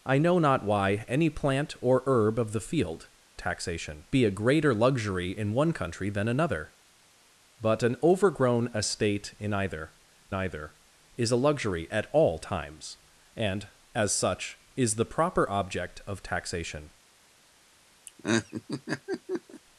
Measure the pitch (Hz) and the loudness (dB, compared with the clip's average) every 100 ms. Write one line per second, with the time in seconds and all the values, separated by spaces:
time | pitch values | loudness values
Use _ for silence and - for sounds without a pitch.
0 | 117 139 170 180 151 131 101 104 98 104 | 2 4 4 4 4 2 2 2 2 0
1 | 113 131 165 151 143 135 151 - 123 127 | -2 0 0 0 0 0 -2 -2 2 2
2 | - 127 107 113 110 110 - 165 87 80 | 4 4 4 2 -2 -4 -2 -2 -2 -4
3 | - _ _ - - 87 - 85 - 76 | -14 _ _ -8 -6 -6 -6 -6 -8 -12
4 | - 139 110 95 113 156 156 107 123 135 | 0 4 4 4 2 4 4 4 4 4
5 | 107 92 90 95 104 113 160 160 85 87 | -2 -2 -4 -4 -2 0 0 -2 -6 -4
6 | 95 101 110 127 165 85 76 _ _ _ | -4 -2 -2 0 0 -2 -6 _ _ _
7 | _ _ _ _ _ _ 110 110 120 127 | _ _ _ _ _ _ 0 2 2 2
8 | 165 190 202 147 127 120 120 107 104 - | 2 4 2 4 2 4 0 -2 -4 0
9 | 107 101 - - 104 101 95 80 78 _ | 0 0 -6 -8 -4 -2 -2 -4 -10 _
10 | _ _ _ 98 95 78 76 - _ _ | _ _ _ -4 -4 -6 -12 -16 _ _
11 | _ - 117 120 143 143 107 85 80 107 | _ -4 0 2 2 0 -2 -4 -2 -4
12 | - 147 143 80 - 92 73 78 - - | 0 2 4 0 -6 -6 -6 -14 -16 -18
13 | _ _ _ - 107 98 101 - _ 120 | _ _ _ -4 -4 -4 -8 -20 _ -2
14 | 101 - 110 90 - - _ - 120 107 | 0 2 0 -2 -8 -14 _ -2 -2 0
15 | 110 - 170 180 147 98 92 92 87 - | -2 0 0 2 0 0 -2 -6 -8 -10
16 | - 98 - 87 - 87 82 76 76 _ | -12 -10 -6 -6 -4 -6 -6 -10 -14 _
17 | _ _ _ _ _ _ _ _ _ _ | _ _ _ _ _ _ _ _ _ _
18 | - - - 110 - - - 143 - - | -20 -10 0 0 0 -12 -8 -10 -6 -8
19 | - 381 - 381 - - _ | -6 -8 -6 -8 -8 -20 _